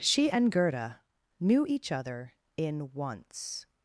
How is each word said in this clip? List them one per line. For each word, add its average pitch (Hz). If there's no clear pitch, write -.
She 285
and 240
Gerda 131
knew 254
each 285
other 127
in 151
once. -